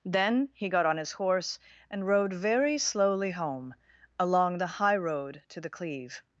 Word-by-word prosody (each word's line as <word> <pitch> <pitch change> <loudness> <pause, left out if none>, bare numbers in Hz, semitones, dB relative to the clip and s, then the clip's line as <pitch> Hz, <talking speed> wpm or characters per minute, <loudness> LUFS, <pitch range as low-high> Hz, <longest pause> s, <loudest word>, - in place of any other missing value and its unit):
Then 205 +9 +2
he 200 -6 -5
got 180 -2 +3
on 160 0 +2
his 155 -1 -5
horse 185 -2 -1 0.3
and 195 -2 -6
rode 200 -1 +3
very 235 +11 +2
slowly 195 -6 +2
home, 135 -7 -6 0.4
along 180 0 +3
the 185 0 -1
high 205 +2 +2
road 145 -5 -5
to 170 - -13
The 165 - -8
Cleeve. 140 -9 -9
185 Hz, 170 wpm, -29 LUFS, 160-200 Hz, 0.4 s, got